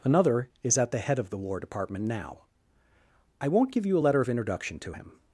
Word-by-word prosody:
Another 130 -4 +4
is 125 0 +5
at 120 -2 +2
the - - -1
head 140 -2 -1
of 105 - -4
the 105 - -7
War 95 -1 -6
Department 100 +1 -7
now. 110 -2 -7 0.9
I 140 - -3
won't 230 - +4
give 245 -5 -1
you 190 -2 +3
a - - +4
letter 140 -3 +4
of 125 -1 0
introduction 110 -7 -3
to - - -11
him.' - - -17
125 Hz, 225 wpm, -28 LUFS, 105-145 Hz, 0.9 s, is